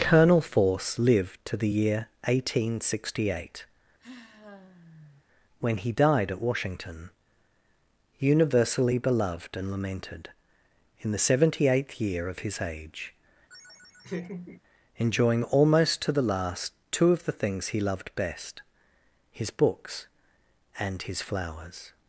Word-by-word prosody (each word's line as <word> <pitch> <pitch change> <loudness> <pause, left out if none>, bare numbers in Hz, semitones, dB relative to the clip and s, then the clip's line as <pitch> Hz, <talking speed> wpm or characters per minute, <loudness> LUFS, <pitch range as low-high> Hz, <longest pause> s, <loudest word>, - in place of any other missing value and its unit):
Colonel 165 +1 +8
Force 95 -8 0
lived 115 -6 +2
to - - -5
the 110 - -1
year 105 +2 0 0.2
eighteen 120 -3 0
sixty 110 +1 -3
eight, 95 -5 -4 1.9
when 115 -3 -1
he 115 +5 -4
died 140 -5 +3
at 95 - -7
Washington, 90 -7 -5 1.1
universally 130 -4 +3
beloved 105 -9 -2
and 95 +1 -6
lamented, 95 -4 -8 0.7
in 110 - -4
the 100 - -3
seventy 150 +3 +4
eighth 130 0 0
year 90 -4 -3
of 95 - -9
his 105 -3 -5
age, 80 -1 -9 1.9
enjoying 115 +1 +2
almost 155 +4 +4
to - - +1
the 145 -1 +1
last 95 -6 -3 0.2
two 170 +1 +5
of 170 -1 +1
the 150 - -2
things 95 -7 -4
he 110 - -3
loved 95 -2 -4
best - - -6 0.7
his - - -6
books - - -1 0.7
and 95 -3 -5
his 95 -2 -5
flowers. 85 -3 -9
110 Hz, 115 wpm, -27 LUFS, 95-130 Hz, 1.9 s, Colonel